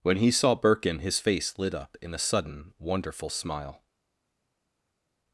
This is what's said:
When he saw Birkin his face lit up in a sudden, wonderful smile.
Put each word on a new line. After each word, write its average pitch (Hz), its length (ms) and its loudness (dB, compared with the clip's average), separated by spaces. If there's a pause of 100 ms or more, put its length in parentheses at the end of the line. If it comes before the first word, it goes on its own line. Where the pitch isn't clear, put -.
When 95 140 4
he 117 140 6
saw 120 240 4
Birkin 107 440 2
his 90 200 -2
face - 400 -2
lit 95 160 -2
up 69 260 -10
in 85 140 -8
a - 100 -4
sudden, 76 540 -4
wonderful 87 500 -4
smile. 73 520 -8 (1500)